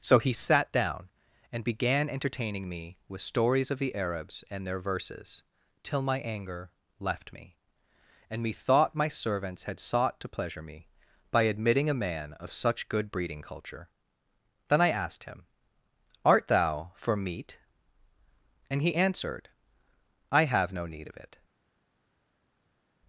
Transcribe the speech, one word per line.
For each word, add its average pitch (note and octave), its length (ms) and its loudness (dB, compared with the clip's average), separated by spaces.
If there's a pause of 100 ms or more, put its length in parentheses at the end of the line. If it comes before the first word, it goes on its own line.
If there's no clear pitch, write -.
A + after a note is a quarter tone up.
So - 160 8
he B2+ 160 2
sat - 380 2
down F2+ 380 -2 (420)
and A#2+ 120 -6
began B2 460 0
entertaining A2 580 -4
me E2+ 300 -8 (100)
with F#2+ 140 -10
stories B2+ 480 2
of C#3 80 -2
the C3+ 160 -4
Arabs F2 560 -4
and G2 160 -8
their F#2 140 -4
verses, - 640 -4 (400)
till C#3 180 -2
my C3+ 200 0
anger F#2 500 -8 (280)
left F#2+ 320 -4
me - 240 -18 (720)
and A2+ 140 -6
methought B2+ 540 4
my D3+ 120 0
servants G2 560 -4
had G2 160 -6
sought A#2+ 400 0
to - 100 -10
pleasure E2+ 340 -6
me D#2 240 -14 (420)
by A#2 140 4
admitting A#2 460 4
a C3+ 120 0
man D#2 320 -4
of E2+ 180 -10
such - 380 0
good G#2+ 220 0
breeding D#2 320 -4
culture. - 460 -14 (800)
Then D3+ 120 6
I F3 80 4
asked G2 360 -2
him, - 200 -16 (800)
"Art - 220 6
thou E2+ 480 2
for - 200 -2
meat?"; F#2+ 440 -6 (1120)
and C#3+ 100 0
he D#3+ 160 2
answered, F3 540 0 (840)
"I D3+ 140 6
have G2 260 2
no F2 140 -4
need D2+ 240 -10
of - 80 -16
it." - 220 -20 (1700)